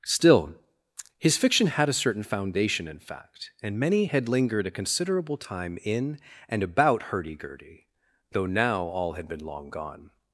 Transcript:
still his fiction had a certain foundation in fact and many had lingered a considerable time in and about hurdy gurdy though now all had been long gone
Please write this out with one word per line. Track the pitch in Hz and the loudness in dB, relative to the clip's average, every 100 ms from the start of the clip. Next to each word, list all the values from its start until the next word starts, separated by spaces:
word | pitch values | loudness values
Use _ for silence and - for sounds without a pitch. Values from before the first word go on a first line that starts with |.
still | - - 170 123 76 - _ _ _ - - _ | -2 4 8 8 6 -12 _ _ _ -18 -18 _
his | 165 - | 0 2
fiction | 254 - 202 | 2 4 2
had | 143 147 | 4 2
a | |
certain | 131 131 104 | 2 0 -2
foundation | 104 101 98 92 104 - 82 | -4 -2 0 0 0 0 -6
in | 78 | -12
fact | - 71 - - - _ | -14 -14 -16 -18 -18 _
and | 107 104 | -6 -2
many | 147 208 | 2 2
had | 202 143 117 | 2 0 2
lingered | 127 127 107 92 | 2 2 0 -2
a | |
considerable | 95 98 - 180 185 156 147 | -4 -4 -2 -2 -2 -4 -8
time | - 92 87 90 | -6 -8 -6 -6
in | 107 113 139 147 - - - | -2 -2 -2 -6 -16 -20 -6
and | 110 | -2
about | 95 85 147 113 | 0 4 4 4
hurdy | - 98 78 76 | -2 -6 -6 -10
gurdy | 71 69 78 82 _ _ _ _ _ | -12 -14 -20 -20 _ _ _ _ _
though | 101 92 | -4 0
now | 95 120 101 | 2 2 0
all | 85 90 87 | -2 -2 -4
had | 82 80 | -4 -10
been | 80 | -10
long | 78 73 71 | -10 -12 -10
gone | 78 76 73 80 _ _ | -10 -10 -12 -20 _ _